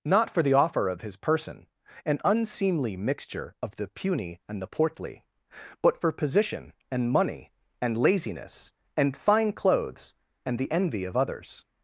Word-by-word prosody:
Not 200 +9 +4
for 170 - +3
the 140 -3 +3
offer 140 - +4
of 90 -1 -5
his 105 -3 -9
person 155 +10 -2 0.4
an 150 -2 +1
unseemly 195 - +2
mixture 95 - -4
of - - -6
the 105 - -5
puny 105 - -4
and 105 -2 -7
the 95 - -6
portly 160 +1 -2 0.6
but - - +4
for 165 - +2
position, 160 +9 0 0.2
and 125 -2 0
money, - - +1 0.3
and 115 -2 0
laziness, 120 - 0 0.2
and 140 -2 +2
fine 215 0 +4
clothes, 65 - 0 0.3
and 120 -2 -1
the 130 - -2
envy 160 - 0
of 90 - -7
others. - - -2
140 Hz, 155 wpm, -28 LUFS, -, 0.6 s, Not